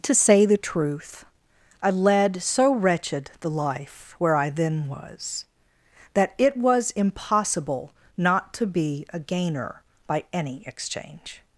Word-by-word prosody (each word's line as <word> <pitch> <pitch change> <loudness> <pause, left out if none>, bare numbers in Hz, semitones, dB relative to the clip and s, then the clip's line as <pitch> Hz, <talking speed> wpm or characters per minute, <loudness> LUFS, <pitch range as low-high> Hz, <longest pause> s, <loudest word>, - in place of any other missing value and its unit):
To 280 - +2
say 210 -3 +8
the 210 0 +5
truth, 150 -6 -5 0.6
I 195 - +4
led 200 0 +3
so 260 +8 +4
wretched 170 - -1
the 165 - -4
life 145 -2 -6
where 165 -3 +3
I 145 0 +1
then 155 0 -2
was, 140 +1 -8 0.7
that 195 -1 +2
it 270 +2 +4
was 245 -1 +3
impossible 200 - -1 0.2
not 180 +1 +1
to 235 - -1
be 155 -7 -3
a 170 - -6
gainer 165 -4 -5 0.2
by 150 0 -2
any 145 -7 -6
exchange. - - -10
180 Hz, 135 wpm, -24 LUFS, 150-205 Hz, 0.7 s, say